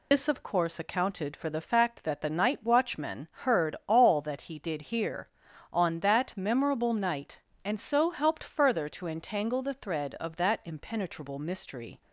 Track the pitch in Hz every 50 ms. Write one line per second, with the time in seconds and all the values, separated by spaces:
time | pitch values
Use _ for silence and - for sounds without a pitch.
0 | _ _ 285 277 - - 277 - - - - 185 165 165 - - - - - 190
1 | 180 196 196 - - 147 151 - - 160 147 160 - - - 233 233 233 - -
2 | _ 160 147 - - 151 156 165 185 247 285 - - 226 233 247 247 - - -
3 | 147 117 95 104 151 - _ - - 262 240 185 160 156 - - _ - 214 247
4 | 254 214 165 147 147 151 143 - - - 160 151 - 165 160 147 147 - 233 233
5 | 208 156 127 - - _ _ _ _ - - - - _ - 170 175 165 165 165
6 | 175 196 214 240 262 - - 202 185 202 233 262 277 285 285 233 240 233 233 214
7 | 196 180 156 139 143 - - - _ _ _ _ _ 202 214 208 - - 285 285
8 | 320 349 320 - 285 311 320 - - - - - 285 269 220 170 147 151 - -
9 | 180 170 160 160 - - 214 208 208 226 240 262 254 277 262 _ - 214 175 147
10 | 143 139 - - - 165 160 - 175 196 220 - _ 170 156 147 - - 226 220
11 | 196 165 - - 143 139 139 139 147 165 185 - - - - 123 117 98 123 -
12 | _ _